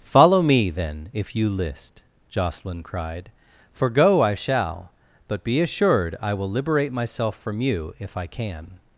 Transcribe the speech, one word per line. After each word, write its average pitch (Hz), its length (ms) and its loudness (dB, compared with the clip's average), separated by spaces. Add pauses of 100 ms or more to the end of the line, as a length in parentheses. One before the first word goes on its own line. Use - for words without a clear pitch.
"Follow 180 380 6
me, 127 300 4
then, 78 400 -6
if - 240 -6
you 110 160 0
list," 90 540 -6 (260)
Jocelyn 87 540 -4
cried; 82 480 -8 (400)
"for 131 180 -2
go 165 300 4
I 104 160 2
shall. 90 560 -4 (340)
But 104 160 -6
be 120 180 0
assured 139 640 2
I 104 120 -2
will 98 140 -4
liberate 139 440 -2
myself 117 420 -4
from 107 260 -8
you 98 380 -2
if - 180 -10
I 90 120 -6
can." 90 500 -10 (200)